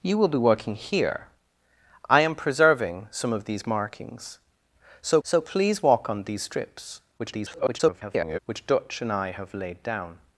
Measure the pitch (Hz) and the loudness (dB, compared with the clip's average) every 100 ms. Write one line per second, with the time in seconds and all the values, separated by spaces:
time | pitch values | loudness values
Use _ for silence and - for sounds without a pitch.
0 | 180 208 196 135 117 107 - 101 - 196 | 0 4 4 6 4 4 0 -8 -4 0
1 | 87 - - _ _ _ _ _ _ _ | 0 -2 -10 _ _ _ _ _ _ _
2 | - 139 160 156 151 135 160 135 98 87 | 4 6 6 0 -4 4 6 6 -2 -6
3 | 104 - 123 110 104 104 - 107 104 - | -10 -6 -2 -2 -4 -6 -2 -2 -4 -8
4 | - 117 - - _ _ _ _ _ - | -14 -14 -16 -18 _ _ _ _ _ -12
5 | - 160 - 170 160 190 202 208 151 117 | 2 2 4 0 2 0 0 2 4 4
6 | - 101 98 104 - - - - - - | 2 -6 -4 -8 -6 -6 -8 -14 -18 -18
7 | _ _ 117 110 104 - - 117 - 90 | _ _ -8 -8 -8 -4 -4 2 0 0
8 | 107 95 80 80 - 107 - 135 - - | -4 -4 -2 -6 -6 -10 0 0 0 -8
9 | 120 101 95 92 95 101 90 87 - 107 | -4 -2 -4 -8 -10 -8 -8 -8 -8 -6
10 | 87 82 _ | -8 -14 _